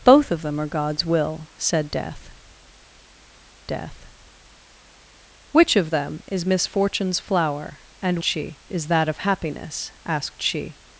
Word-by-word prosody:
"Both 275 0 +9
of 170 -2 -1
them 150 -2 -3
are 150 - -2
God's 150 +1 -1
will!" 155 -1 0
said 155 -3 +1
Death - - -6 1.4
Death. - - -8 1.5
"Which 325 -6 +7
of 170 -5 +3
them 155 0 -2
is 185 -3 -3
Misfortune's 190 0 +1
flower 155 -6 -1 0.2
and 180 -3 0
she 150 -2 -1
is 170 -6 -4
that 160 -2 +3
of 155 - -2
Happiness?" 165 -6 -3
asked - - -3
she. - - -1
165 Hz, 125 wpm, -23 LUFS, 150-185 Hz, 1.5 s, Both